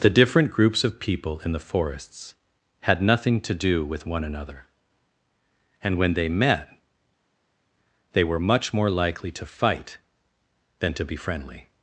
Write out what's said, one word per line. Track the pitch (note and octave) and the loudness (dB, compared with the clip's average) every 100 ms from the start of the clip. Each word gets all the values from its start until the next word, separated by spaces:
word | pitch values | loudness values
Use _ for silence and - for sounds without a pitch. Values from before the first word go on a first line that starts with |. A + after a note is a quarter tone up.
The | G#2+ | 6
different | G2+ B2 E3 C#3 | 6 6 6 2
groups | - A2+ A2 | 4 4 4
of | A#2+ - | -4 -4
people | - F2+ D#2+ D#2 | -6 -4 -4 -6
in | E2+ | -4
the | D#2+ - | -4 -2
forests | F#2+ D#2 C#2 - - - _ _ _ _ _ | -2 -2 -6 -14 -18 -20 _ _ _ _ _
had | - F2 | 0 2
nothing | G2 A#2 B2+ A2+ | 2 2 2 0
to | - | -2
do | F2+ F#2+ E2+ | -2 0 0
with | D2+ D#2 - | -2 -6 -4
one | E2 | -4
another, | D2+ D2 B1+ C2+ - _ _ _ _ _ _ _ _ _ _ _ | -4 -8 -10 -14 -20 _ _ _ _ _ _ _ _ _ _ _
and | G2+ | -2
when | F2+ F2+ | 2 2
they | E2+ E2 | 2 0
met, | F2 C3+ F2 - _ _ _ _ _ _ _ _ _ _ _ _ _ _ | 0 0 -2 -6 _ _ _ _ _ _ _ _ _ _ _ _ _ _
they | G2 | 0
were | E2+ E2 | 2 2
much | F#2 B2 - | 2 2 0
more | G#2+ G#2 | 0 0
likely | F2+ F2 E2+ F#2 | 0 -2 -2 -10
to | - F2 | -10 -14
fight | - A#2 F2 - - _ _ _ _ _ _ _ _ | -2 0 0 -8 -20 _ _ _ _ _ _ _ _
than | F2 | -4
to | C#2+ | -4
be | D#2+ D#2+ | -6 -6
friendly. | - D#2 C2 - _ _ | -6 -8 -10 -18 _ _